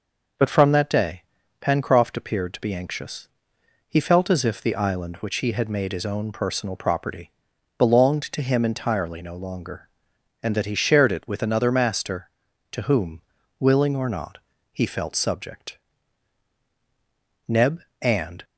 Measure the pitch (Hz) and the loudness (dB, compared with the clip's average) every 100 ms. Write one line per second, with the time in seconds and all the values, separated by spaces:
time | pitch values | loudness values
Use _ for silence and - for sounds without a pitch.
0 | _ _ _ _ 135 - 143 147 143 131 | _ _ _ _ 2 6 6 6 2 0
1 | 87 85 _ _ _ _ - 139 - 127 | 0 -6 _ _ _ _ -2 -2 4 4
2 | 117 - - 104 90 - 107 92 90 - | 4 -4 -4 -4 -4 -6 -6 -6 -8 -10
3 | 67 - - _ _ _ _ _ _ 156 | -10 -14 -18 _ _ _ _ _ _ -2
4 | - 175 180 170 120 - 117 104 101 92 | 4 2 4 0 0 -2 -4 -2 -2 -2
5 | 87 85 104 - 123 107 110 104 98 92 | -6 -8 -8 -4 -2 -2 -2 -2 -2 -4
6 | 101 101 107 - 95 - 101 92 - 85 | -4 -4 -6 -4 -4 -2 -8 -4 -2 -2
7 | - - 85 _ _ _ _ _ 120 120 | -4 -10 -16 _ _ _ _ _ 6 8
8 | 131 151 - - 127 123 113 113 - 107 | 6 2 -4 -6 -2 0 0 -2 -2 -2
9 | 85 85 85 90 92 92 85 85 _ _ | -2 -8 -10 -10 -8 -10 -10 -14 _ _
10 | _ _ _ _ 113 107 101 104 - 151 | _ _ _ _ -2 -2 -2 -4 4 4
11 | 131 87 - 101 110 110 123 127 120 - | 4 0 -6 -4 -2 0 0 2 0 -2
12 | - 92 - _ _ _ _ - 110 139 | -6 -8 -10 _ _ _ _ -8 0 0
13 | 87 80 _ _ _ _ 131 135 143 139 | 0 -10 _ _ _ _ 2 4 2 -2
14 | 127 90 73 - _ _ _ - 117 - | -4 -6 -8 -14 _ _ _ -4 -4 -2
15 | 80 - - 87 - - - - _ _ | -6 -4 -4 -4 -8 -14 -18 -20 _ _
16 | _ _ _ _ _ _ _ _ _ _ | _ _ _ _ _ _ _ _ _ _
17 | _ _ _ _ - 113 127 170 _ _ | _ _ _ _ -2 2 2 0 _ _
18 | 123 101 80 90 - | 0 0 -4 -12 -18